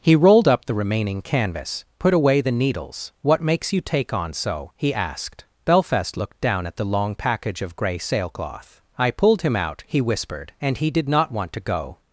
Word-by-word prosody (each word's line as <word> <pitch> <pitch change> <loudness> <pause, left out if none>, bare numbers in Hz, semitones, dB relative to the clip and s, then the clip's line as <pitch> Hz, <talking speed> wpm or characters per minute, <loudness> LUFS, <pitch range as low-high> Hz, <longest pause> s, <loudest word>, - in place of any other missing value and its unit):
He 160 -1 +7
rolled 195 +8 +8
up 125 -2 +4
the - - -2
remaining 105 -2 -2
canvas, 105 - -3
put 185 - +4
away 140 -5 +5
the 130 -1 -1
needles. 130 +2 -3
"What 155 +3 +4
makes 160 0 0
you 190 -2 +1
take 145 -7 -2
on 85 -7 -3
so?" - - -5
he 140 -1 -1
asked. 90 -9 -5 0.2
Belfast - - +2
looked - - -7
down 90 -3 0
at 85 - -10
the 105 - -3
long 100 +1 -1
package 110 -6 -3
of 85 -3 -8
grey 90 -2 -2
sailcloth. - - -6 0.2
"I 125 -1 +2
pulled 205 - +4
him 145 -8 +1
out," 80 -6 -4
he 145 - +1
whispered, 115 -5 -4
"and 135 -2 -1
he 155 +1 -1
did 160 -4 0
not 150 -2 +2
want 100 -6 -5
to - - -6
go. - - -5
125 Hz, 205 wpm, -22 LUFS, 100-155 Hz, 0.2 s, rolled